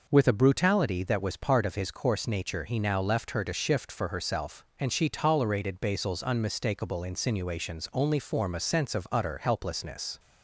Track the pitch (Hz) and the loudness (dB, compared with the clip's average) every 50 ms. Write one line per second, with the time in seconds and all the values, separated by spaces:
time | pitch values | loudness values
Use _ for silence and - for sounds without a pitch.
0 | _ _ 143 143 135 131 110 101 127 135 139 - 175 185 202 208 160 107 95 90 | _ _ 6 6 8 6 4 6 6 6 6 6 4 4 4 4 2 2 0 -2
1 | 92 - 110 98 95 95 - - - - 135 123 104 95 - 107 98 - - - | 0 0 0 0 0 -2 -4 -2 0 2 2 4 4 0 -2 -2 -4 -4 -6 -2
2 | - 131 110 - - - 110 98 90 - - 85 78 - 120 110 104 104 98 95 | 0 0 0 0 -2 -2 -2 -2 -2 -4 -6 -6 -4 -4 -2 -2 0 0 0 0
3 | 95 98 110 113 - - - 117 95 92 90 - - - 147 131 - - - - | 2 2 0 0 -2 -2 -4 -2 -2 -2 -4 -4 0 0 0 0 0 -6 -6 -4
4 | 98 85 - 90 - - 95 80 76 - - - - _ _ - 143 127 - - | -4 -2 -2 -4 -4 -2 -4 -4 -4 -6 -12 -16 -20 _ _ -6 -4 -2 0 0
5 | - 151 - - - 156 160 151 123 107 104 101 92 98 92 - - 104 101 - | 0 0 0 0 2 2 4 4 2 2 0 0 -2 -4 -4 -2 -2 -2 -2 -2
6 | - 101 90 85 - 127 123 117 110 113 - - - 117 101 - 110 87 95 85 | -2 -4 -4 -2 -2 -2 0 0 0 -2 -2 -2 -2 -2 -2 -2 -4 -4 -4 -4
7 | 87 92 90 - - 131 113 98 90 90 85 82 - - 82 80 - - - 127 | -4 -6 -6 -2 -2 0 0 0 -2 -2 -4 -4 -4 -6 -6 -8 -10 -6 -2 0
8 | 143 151 151 143 - - - 131 104 90 85 - - - - 165 143 - - 104 | 0 2 0 -2 -2 -2 -2 0 0 0 -2 -2 -2 0 0 0 0 0 -2 -4
9 | 90 - - 120 101 82 69 - - 123 117 - - 90 - - - 80 - - | -4 0 -2 0 0 -2 -4 -2 0 0 0 0 0 -6 -6 -4 -8 -8 -10 -8
10 | - - - - _ _ _ _ | -10 -10 -10 -12 _ _ _ _